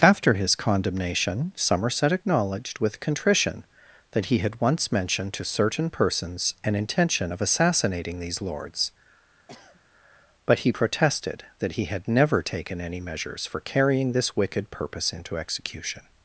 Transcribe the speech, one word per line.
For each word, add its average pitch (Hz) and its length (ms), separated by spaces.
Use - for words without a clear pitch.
After 180 320
his 98 220
condemnation, 95 1000
Somerset 120 560
acknowledged 120 680
with 107 200
contrition - 640
that 101 140
he 117 140
had 104 200
once 131 320
mentioned 95 440
to 95 100
certain 131 460
persons - 720
an 104 100
intention 104 580
of 90 120
assassinating 92 760
these 87 220
lords; 76 520
but 120 140
he 127 120
protested - 760
that 92 180
he 104 60
had 98 240
never 123 340
taken 87 380
any 87 180
measures - 480
for - 140
carrying 135 500
this 123 240
wicked 101 360
purpose - 420
into 85 260
execution. - 640